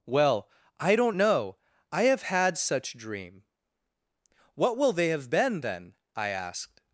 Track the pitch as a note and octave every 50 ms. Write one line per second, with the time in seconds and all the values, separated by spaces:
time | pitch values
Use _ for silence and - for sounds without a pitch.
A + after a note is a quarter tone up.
0 | _ - A#2+ C#3+ D3 C#3+ A#2+ G#2 - _ _ _ _ _ _ _ C#3+ F3+ G#3 A3
1 | A#3+ A#3 G3+ F3+ G3+ A3 G3 C3+ G#2+ F#2+ F#2+ _ _ _ _ _ _ _ - E3+
2 | A3 C4 C4+ - - - G3 F#3 F#3 F#3 F3 - - - D3+ C3 - - - A#2+
3 | A2+ A2 G#2+ G2 F#2 F2 G2 F#2+ _ _ _ _ _ _ _ _ _ _ _ _
4 | _ _ _ _ _ _ _ _ _ _ _ C#3 E3 B3+ A3+ B3 C#4+ C4 F#3+ E3+
5 | E3+ E3 D#3+ D3 C3+ A#2+ C#3+ F3 B3+ C4+ A3 E3 B2 A2 F#2 F2 F2+ F#2 _ _
6 | _ _ _ A2+ G#2+ G#2 G2 F#2+ F#2 F2 F2+ - - _ _ _ _ _